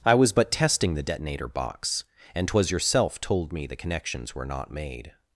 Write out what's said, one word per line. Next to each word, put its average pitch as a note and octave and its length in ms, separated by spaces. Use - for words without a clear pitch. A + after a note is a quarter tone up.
I A#2 120
was B2 180
but A#2 180
testing G#2+ 420
the D2 100
detonator C#2+ 440
box, - 560
and F2+ 140
'twas F#2+ 240
yourself F#2 500
told E2+ 320
me D2+ 140
the B1+ 80
connections D#2+ 580
were C2 120
not C2+ 260
made." C#2 420